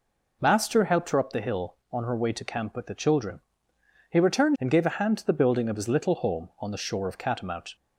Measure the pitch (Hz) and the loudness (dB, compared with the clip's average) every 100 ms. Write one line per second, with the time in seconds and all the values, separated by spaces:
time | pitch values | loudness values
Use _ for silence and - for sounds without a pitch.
0 | _ _ _ _ 139 214 - 226 190 175 | _ _ _ _ 2 2 4 2 4 2
1 | - 143 - 120 101 90 90 _ _ 123 | 2 0 0 -4 -4 -4 -6 _ _ -6
2 | 117 117 117 113 - 117 107 127 - 98 | -4 0 0 -2 -6 -6 -6 -8 -10 -2
3 | 151 151 101 90 _ _ _ _ _ _ | 2 2 0 -12 _ _ _ _ _ _
4 | _ 170 185 - 302 294 131 160 170 - | _ 2 2 4 2 2 2 2 2 -2
5 | 208 214 - 156 127 120 113 104 101 143 | 0 0 0 2 4 4 0 -2 0 0
6 | - 170 110 82 87 _ 104 101 - 104 | 0 0 -2 -4 -8 _ -8 -6 -6 -4
7 | 95 - 127 117 92 85 - - _ | -4 -4 -4 -4 -6 -10 -12 -20 _